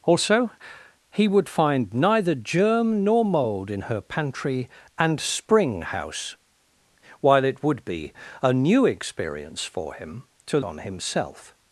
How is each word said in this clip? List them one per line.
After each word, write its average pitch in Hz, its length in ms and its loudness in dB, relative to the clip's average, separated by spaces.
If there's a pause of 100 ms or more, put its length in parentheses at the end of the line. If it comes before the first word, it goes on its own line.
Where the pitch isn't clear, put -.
Also, 208 480 2 (600)
he 214 160 2
would 190 220 2
find 135 440 2
neither 175 400 2
germ 214 680 2
nor 226 220 2
mould 113 440 0
in 101 120 -4
her 107 200 -4
pantry 131 680 -4 (300)
and 160 220 0
spring 139 640 0
house, - 540 -8 (840)
while 135 260 4
it 135 180 -2
would 143 220 -2
be 80 280 -8 (280)
a 131 120 4
new 185 320 4
experience 78 760 -6
for 78 300 -8
him 90 320 -14 (200)
to 151 180 0
on 80 160 -8
himself. 90 760 -8 (180)